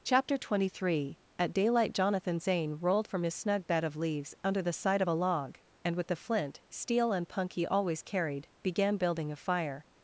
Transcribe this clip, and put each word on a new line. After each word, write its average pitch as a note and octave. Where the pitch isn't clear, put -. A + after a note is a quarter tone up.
CHAPTER C4+
twenty G3
three D#3+
At E3+
daylight A3+
Jonathan F#3+
Zane E3
rolled F#3
from F3+
his E3+
snug G3+
bed E3
of D3+
leaves D3+
under G3
the E3+
side G3
of F#3
a E3+
log, D#3+
and E3+
with F3
the F3
flint, E3+
steel A#3
and F3
punk F#3
he E3+
always F#3
carried, D3+
began G3
building E3
a D3+
fire. D#3